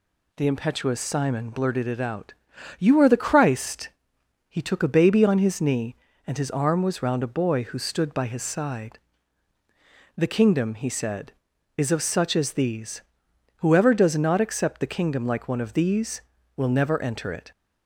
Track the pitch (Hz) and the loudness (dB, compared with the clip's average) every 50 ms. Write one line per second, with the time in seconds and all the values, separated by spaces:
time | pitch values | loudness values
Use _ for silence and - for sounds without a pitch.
0 | _ _ _ _ _ _ _ - 147 143 139 - - 156 147 - - 135 123 - | _ _ _ _ _ _ _ -2 -2 -2 -2 -2 -4 -6 -4 -2 -4 -4 -4 -2
1 | - - - 147 139 139 127 110 117 117 113 131 131 131 120 127 117 120 120 113 | -6 -4 -4 -2 -2 -2 -2 -4 -6 -8 -6 -4 -2 -2 -2 -2 -4 -4 -6 -6
2 | 127 120 113 101 - - - _ _ _ _ - - - - _ 180 214 277 302 | -6 -8 -8 -10 -14 -18 -20 _ _ _ _ -20 -20 -20 -10 _ 4 4 6 6
3 | 294 262 240 240 - - - 294 254 156 131 - - - - - - - _ _ | 8 6 6 4 2 4 4 6 6 6 2 0 -4 -10 -10 -12 -14 -18 _ _
4 | _ _ _ _ _ _ _ _ _ _ _ 170 - - 190 - - 139 127 160 | _ _ _ _ _ _ _ _ _ _ _ -8 -4 -4 -2 -2 -2 2 4 6
5 | 170 190 202 220 214 202 196 196 196 196 180 - 156 143 135 120 117 117 - _ | 6 6 6 6 4 4 4 4 2 0 0 0 0 0 0 -2 -4 -6 -10 _
6 | _ _ _ _ _ - 131 143 139 131 - 139 143 151 165 180 185 185 180 - | _ _ _ _ _ -8 -4 -4 -4 -4 -4 0 0 2 2 2 0 -2 -4 -2
7 | - 123 127 127 127 120 120 160 175 180 151 127 117 - - 127 - - - - | -4 -2 -2 -2 -4 -4 -2 -2 0 0 0 0 -2 -4 -8 -8 -8 -6 -2 -2
8 | 160 147 - 135 127 117 123 123 - - - 165 151 143 131 113 110 110 - - | -4 -2 -2 -4 -4 -4 -6 -8 -8 -8 -6 -6 -6 -6 -6 -8 -10 -14 -16 -20
9 | _ _ _ _ _ _ _ _ _ _ _ _ _ _ _ _ _ _ _ _ | _ _ _ _ _ _ _ _ _ _ _ _ _ _ _ _ _ _ _ _
10 | _ _ _ - 165 165 - - 220 214 180 139 117 110 110 104 - 127 - - | _ _ _ -4 -4 -2 2 4 4 4 4 2 0 -4 -6 -6 -6 -6 -6 -4
11 | - 110 104 98 - - _ _ _ _ _ _ _ _ _ - 147 139 170 151 | -6 -6 -6 -8 -10 -16 _ _ _ _ _ _ _ _ _ -4 0 0 0 -2
12 | - - - 180 170 - - 170 143 - - - 135 120 113 110 110 - - - | -2 -2 0 0 0 0 0 -2 -2 -2 -2 -2 -2 -2 -2 -8 -12 -14 -16 -16
13 | _ _ _ _ _ _ _ _ _ _ _ _ - 160 160 175 208 254 247 202 | _ _ _ _ _ _ _ _ _ _ _ _ 2 4 4 6 6 4 4 4
14 | 196 165 151 151 151 160 170 190 220 214 - - - 156 - _ 147 - - - | 4 2 4 2 0 2 2 0 0 -2 -2 -4 -4 -4 -2 _ -6 -6 -4 -4
15 | 180 160 139 131 120 120 120 113 - - 127 120 120 113 - 160 165 185 196 214 | -2 -2 -2 -2 -2 -2 -4 -4 -4 -4 -4 -4 -4 -2 -2 0 0 0 0 -2
16 | 220 - - - _ _ _ _ _ _ _ - 135 123 123 135 143 139 160 - | -4 -6 -10 -14 _ _ _ _ _ _ _ -2 0 2 2 2 2 0 -2 -4
17 | - 127 110 - - 101 82 - _ - _ _ _ _ _ _ _ | -2 -6 -6 -6 -8 -8 -10 -10 _ -20 _ _ _ _ _ _ _